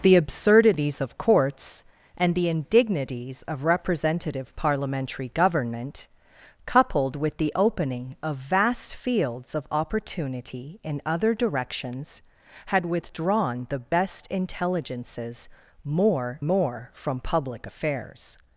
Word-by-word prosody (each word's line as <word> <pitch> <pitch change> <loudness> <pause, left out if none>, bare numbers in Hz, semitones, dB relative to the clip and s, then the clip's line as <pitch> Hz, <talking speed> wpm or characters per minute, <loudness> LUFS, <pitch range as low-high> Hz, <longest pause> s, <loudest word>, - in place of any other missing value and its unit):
The 190 -1 +9
absurdities 175 - +6
of 135 -3 -5
courts 140 -11 +3 0.3
and 180 -1 +3
the 175 -1 +1
indignities 145 - +1
of 150 -4 -7
representative 160 -5 0
parliamentary 135 -3 -2
government, 135 -5 0 0.6
coupled 150 - +3
with 150 +1 -2
the 155 -2 0
opening 135 - 0
of 155 -2 -3
vast 195 - +1
fields 130 - -2
of 150 -2 -4
opportunity 150 - -4
in 145 -2 -6
other 170 +9 +1
directions, 135 - -3 0.4
had 190 -3 +2
withdrawn 170 - -1
the 140 0 -3
best 170 +9 0
intelligences 160 -11 -4 0.4
more 150 -5 +1
more 150 -9 0
from 135 -4 -5
public 130 -6 -3
affairs. 140 -7 -5
150 Hz, 105 wpm, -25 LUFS, 130-180 Hz, 0.6 s, The